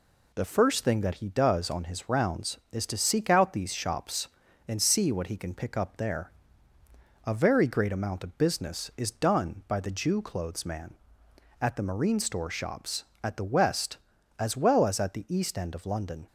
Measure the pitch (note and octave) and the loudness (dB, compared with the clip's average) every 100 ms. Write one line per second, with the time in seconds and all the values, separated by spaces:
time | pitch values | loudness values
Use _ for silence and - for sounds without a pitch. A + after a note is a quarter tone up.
0 | _ _ _ - G2 - B3+ - - A2 | _ _ _ -4 0 4 4 4 2 2
1 | F#2+ - G#2 B2+ C3+ F2 E2+ E2 E2+ F2+ | 0 -2 -2 4 4 4 0 -4 -6 -8
2 | - C3 G#2+ D#2+ - - _ A2+ - A2+ | 0 2 2 -2 -8 -10 _ -6 -4 -2
3 | - A3 G#3+ F3+ F#3+ A2 F#2 - - E2 | 0 0 4 4 4 0 -4 -4 -4 -4
4 | - - - _ _ _ - G#2+ - - | -4 -8 -8 _ _ _ -8 0 2 4
5 | F#3 F#2+ F2+ G#2 F2+ F2 A#2+ A2+ F#2+ - | 2 0 -2 -4 -6 -6 -4 -2 -4 -2
6 | A2+ D#2+ D#2+ - _ _ _ _ - - | -4 -2 -6 -18 _ _ _ _ -20 -20
7 | _ _ - A2+ F3+ C4+ C#3+ A#2+ G#2 F#2+ | _ _ -6 2 4 6 4 2 0 0
8 | G2+ F#2 F2+ - D#3+ - E2+ - - - | -2 -4 -8 0 0 0 -6 -6 -10 -6
9 | A#2 - E3 G3 F2 G2+ - G2+ G2 G2 | -6 0 2 2 0 -8 -4 -4 -2 -2
10 | D3+ G#3 G#3 F#2+ E2 E2 E2+ D#2+ D#2+ - | 0 -2 -4 -6 -6 -6 -6 -8 -10 -18
11 | - _ - - _ _ A#2+ - G2 F#2+ | -20 _ -20 -20 _ _ -4 -2 -4 0
12 | F3+ A3+ - F#2 E2 - E2+ D#2+ - - | 0 0 -2 -4 -4 -6 -8 -8 -8 -8
13 | - _ A2 - G2 D3 D#3 - - - | -10 _ -6 -4 0 4 4 2 -6 -10
14 | _ _ _ - A2 B2+ E3 C4+ A#2+ G2 | _ _ _ -6 -4 2 4 6 4 2
15 | G2 A2 - F#3 F#3 - F2 E2+ F#2+ G#2 | -2 -4 -4 -2 -2 -4 -6 -6 -4 -4
16 | F#2+ D#2+ D#2+ | -4 -8 -10